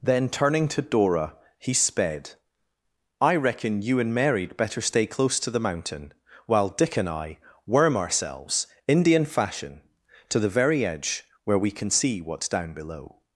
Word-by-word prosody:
Then, 130 -1 +2
turning 150 +4 +2
to 145 - -2
Dora, 95 - +1 0.2
he - - -4
sped, 75 -2 +1 0.8
"I - - +5
reckon 105 -3 -1
you 125 +4 +1
and 115 -1 -1
Mary'd 120 - 0
better 115 0 -2
stay 115 0 +2
close 135 +3 0
to 125 - -4
the 120 - 0
mountain 80 -8 -6 0.3
while 105 -3 +3
Dick 165 - 0
and 105 -5 0
I 80 -2 -8 0.3
worm - - +4
ourselves, - - -1 0.2
Indian 165 +2 +5
fashion, 75 - -4 0.5
to - - +2
the 105 -2 0
very 125 +4 +2
edge 80 -8 -3 0.2
where 100 -1 +2
we 105 +1 -1
can 105 +1 -7
see 120 -1 +3
what's 80 -1 -5
down 85 -2 -4
below." 80 -2 -14
110 Hz, 160 wpm, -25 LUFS, 85-130 Hz, 0.8 s, I